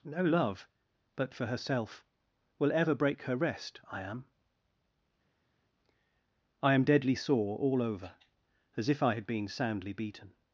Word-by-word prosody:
No 165 +3 -3
love, 165 - +2 0.5
but - - -3
for - - -4
herself, - - -3 0.5
will 145 0 +3
ever 160 -1 +3
break 145 -1 0
her 125 - -2
rest, - - -3
I 95 - -7
am. 120 +8 -9 2.3
I 135 0 +6
am 130 - +6
deadly 140 -2 +5
sore 105 -7 +1
all 135 -2 +2
over, 110 -6 -4 0.7
as - - -3
if 145 -1 +2
I 120 -3 +4
had 115 -3 -7
been 110 -3 -3
soundly 100 -1 -3
beaten. 105 -3 -10
125 Hz, 140 wpm, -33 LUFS, 105-145 Hz, 2.3 s, I